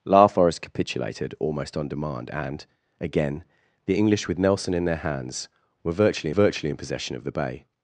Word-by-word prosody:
La 100 +2 +10
Forest 85 -4 +4
capitulated - - -5
almost 75 -2 -3
on 75 -2 -2
demand; 70 -4 -6
and, 70 +3 -6 0.3
again, 75 +2 -1 0.4
the 95 - +2
English 105 0 +3
with 90 0 -2
Nelson 95 0 +3
in 85 0 0
their 80 -2 -1
hands 65 -4 -4 0.4
were 85 - -1
virtually 85 -4 +2
virtually 100 -4 +3
in 70 - -6
possession - - -5
of - - -10
the - - -5
Bay. - - -5
85 Hz, 175 wpm, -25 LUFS, 75-95 Hz, 0.4 s, La